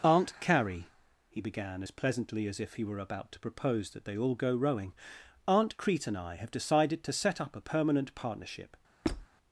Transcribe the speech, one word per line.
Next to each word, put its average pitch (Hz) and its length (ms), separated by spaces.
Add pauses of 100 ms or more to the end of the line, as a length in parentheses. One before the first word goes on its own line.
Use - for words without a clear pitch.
"Aunt 170 360
Carrie," 101 480 (420)
he 110 120
began 98 420
as 95 100
pleasantly 110 560
as 98 100
if 104 180
he 113 100
were 101 140
about 98 320
to - 80
propose 113 500
that - 160
they 101 100
all 123 180
go 127 220
rowing, 120 380 (520)
"Aunt 214 300
Crete 175 320
and 107 80
I 87 200
have 104 160
decided 156 520
to 143 80
set 180 300
up 139 120
a 104 80
permanent 151 540
partnership. - 600 (760)